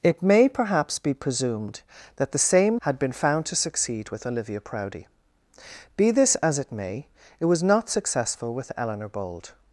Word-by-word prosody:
It 170 +1 +2
may 210 +7 +7
perhaps 205 - 0
be 145 - -2
presumed 120 -6 -4 0.3
that 135 - -3
the 145 - +3
same 205 +5 +5
had 140 - -3
been 135 -2 -1
found 155 +2 0
to 180 - -4
succeed 120 -10 -1
with 110 - -9
Olivia 110 -4 -6
Proudie. 100 -2 -9 0.9
Be 210 +4 +5
this 265 +1 +6
as 160 - 0
it 135 - -7
may, 105 +4 -9 0.3
it 165 - -2
was 175 0 +3
not 205 +4 +3
successful 120 - -2
with 130 +1 -8
Eleanor 105 -3 -6
Bold. 90 -5 -10
140 Hz, 175 wpm, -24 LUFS, 110-185 Hz, 0.9 s, may